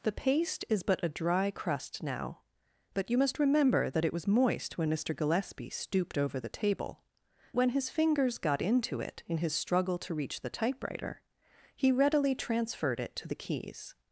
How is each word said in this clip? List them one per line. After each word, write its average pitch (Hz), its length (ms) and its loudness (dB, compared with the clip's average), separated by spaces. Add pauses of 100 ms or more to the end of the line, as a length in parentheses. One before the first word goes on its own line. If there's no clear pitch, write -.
The 214 80 0
paste 294 560 -2
is 208 140 0
but 185 220 0
a 170 60 0
dry 180 420 0
crust - 500 -6
now, 131 380 -4 (560)
but 196 160 -2
you 247 80 2
must 269 180 0
remember 269 540 4
that 156 140 2
it - 80 0
was 170 140 -4
moist 214 500 2
when 160 120 0
Mister 156 260 -2
Gillespie 151 560 -2
stooped - 480 -4
over 139 220 0
the - 80 -6
table, - 560 -4 (520)
when 254 140 4
his 262 200 0
fingers 285 500 2
got 143 220 0
into 220 380 2
it - 280 -6
in 170 100 0
his 156 180 -2
struggle 180 440 0
to - 160 -6
reach 147 260 -4
the 123 80 -6
typewriter, - 720 -4 (560)
he 262 160 4
readily 277 420 4
transferred 226 640 -2
it - 160 -6
to - 120 -10
the - 100 -4
keys. - 580 -8 (160)